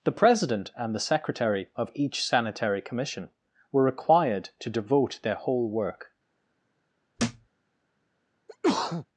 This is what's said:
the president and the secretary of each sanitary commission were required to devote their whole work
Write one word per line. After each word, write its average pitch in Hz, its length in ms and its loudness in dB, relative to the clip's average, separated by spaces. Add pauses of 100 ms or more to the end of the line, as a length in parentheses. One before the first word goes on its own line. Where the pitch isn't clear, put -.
the - 80 2
president 180 640 2
and 113 200 -4
the 107 100 -4
secretary 113 720 0
of 117 180 -4
each - 300 -4
sanitary 110 560 0
commission 120 480 -8 (420)
were 135 140 4
required 131 640 2 (120)
to 123 100 -6
devote 117 520 0
their 107 140 -2
whole 123 320 -2
work 104 460 -6 (3000)